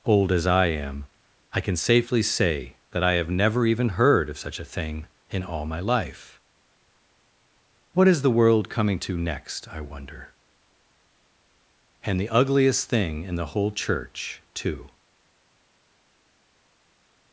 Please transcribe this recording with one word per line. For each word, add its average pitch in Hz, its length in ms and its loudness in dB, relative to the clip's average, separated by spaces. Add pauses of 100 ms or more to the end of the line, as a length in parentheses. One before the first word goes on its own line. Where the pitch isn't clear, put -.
Old 101 280 4
as 87 160 2
I 92 180 4
am, 71 400 -4 (480)
I 98 80 -2
can 95 140 -2
safely 120 480 2
say 78 540 -2 (120)
that 87 140 -2
I 90 100 4
have 85 160 0
never 107 380 2
even 113 220 0
heard 92 420 2
of - 80 -12
such - 200 -10
a - 60 -10
thing 80 400 -8 (240)
in 92 140 -4
all 80 240 -6
my 80 120 -6
life! 104 640 -6 (1500)
What 185 140 6
is 160 160 4
the 131 100 4
world 113 340 6
coming 104 320 0
to 92 180 -4
next, - 540 -6
I 80 80 -10
wonder! 69 500 -14 (1700)
And 95 180 -2
the 101 100 -4
ugliest 135 600 2
thing 82 360 -2
in 92 100 -6
the 85 120 -4
whole 104 240 -2
church, - 680 -6 (140)
too." 73 360 -6 (2500)